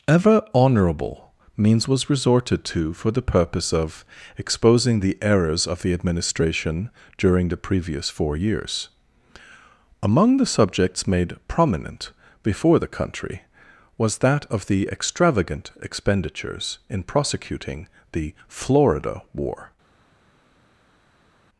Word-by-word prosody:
Ever 210 +8 +6
honorable 110 - +2 0.2
means 110 +2 +3
was 135 0 0
resorted 125 -3 +2
to 80 -2 -3
for 110 +6 -3
the 125 - -1
purpose 90 -4 0
of 80 -2 -3 0.3
exposing 115 0 +3
the 95 -1 -1
errors 90 -6 +2
of 90 0 -6
the 90 - +1
Administration 85 +1 -2 0.3
during 90 -2 +3
the 90 - -6
previous 85 -7 -3
four 75 -1 -3
years. 100 +6 -3 1.1
Among 215 - +5
the 250 - +3
subjects 95 - +1
made 90 -3 -1
prominent - - -1 0.3
before - - +3
the - - -5
country, - - -8 0.6
was 110 -2 0
that 140 +3 +2
of 105 -6 -5
the 100 -1 0
extravagant 170 - 0
expenditures 95 -7 -4
in 95 - -6
prosecuting - - -4 0.3
the 75 -2 -6
"Florida 140 +2 +1
War." - - -8
100 Hz, 110 wpm, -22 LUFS, 90-125 Hz, 1.1 s, Ever